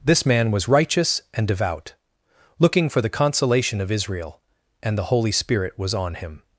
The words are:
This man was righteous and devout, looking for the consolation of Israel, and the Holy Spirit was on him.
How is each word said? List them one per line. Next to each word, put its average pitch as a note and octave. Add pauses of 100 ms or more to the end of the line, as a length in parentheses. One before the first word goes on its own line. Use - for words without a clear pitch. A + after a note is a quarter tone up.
This D#3
man A#2
was G2+
righteous D#3 (100)
and A2+
devout, F#2 (640)
looking E3
for C3+
the A2
consolation B2+
of F#2+
Israel, F#2 (420)
and G#2+
the F#2+
Holy A2+
Spirit -
was F#2+
on F#2
him. D#2+ (160)